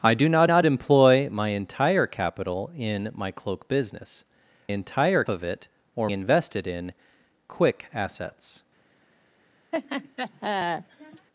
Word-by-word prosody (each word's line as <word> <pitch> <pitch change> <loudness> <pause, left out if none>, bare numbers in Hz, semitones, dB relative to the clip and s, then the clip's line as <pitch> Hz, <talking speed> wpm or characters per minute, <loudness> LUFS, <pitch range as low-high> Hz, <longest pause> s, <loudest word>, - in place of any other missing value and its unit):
I 115 0 +7
do 140 +7 +4
not 165 +1 +6
not 170 0 +6
employ 135 -1 +6
my 105 0 -2
entire 100 -2 +1
capital 95 - -5
in 110 -3 -4
my 95 -2 -6
cloak 95 0 -9
business, 135 -6 -4 0.4
entire 100 -2 +1
of - - -4
it, - - -7 0.3
or 110 -3 -1
invested 100 - 0
in 90 0 -7 0.5
"quick - - 0
assets." - - -8
110 Hz, 105 wpm, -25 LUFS, 100-140 Hz, 0.5 s, I